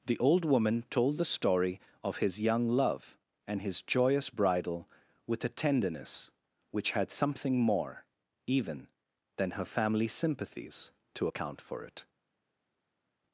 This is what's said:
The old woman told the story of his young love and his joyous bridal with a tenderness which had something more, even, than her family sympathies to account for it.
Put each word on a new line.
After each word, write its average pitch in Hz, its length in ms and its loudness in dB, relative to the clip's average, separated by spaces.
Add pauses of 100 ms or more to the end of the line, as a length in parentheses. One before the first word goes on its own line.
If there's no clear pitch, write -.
The 123 100 0
old 165 280 4
woman 117 440 2
told 131 280 2
the 165 160 -2
story 92 460 2 (240)
of 98 140 -2
his 101 240 0
young 117 260 2
love 117 500 0 (280)
and 104 160 -4
his 95 220 -4
joyous 135 460 2
bridal 87 600 0 (380)
with 117 180 -2
a 123 40 -2
tenderness 98 800 -2 (400)
which 104 200 -2
had 101 200 0
something 139 480 0
more, 95 460 0 (420)
even, 113 400 -2 (480)
than 92 160 -2
her 95 140 -6
family 110 420 0
sympathies - 840 -6 (220)
to - 140 -2
account 76 340 -4
for 60 240 -10
it. - 220 -18 (1300)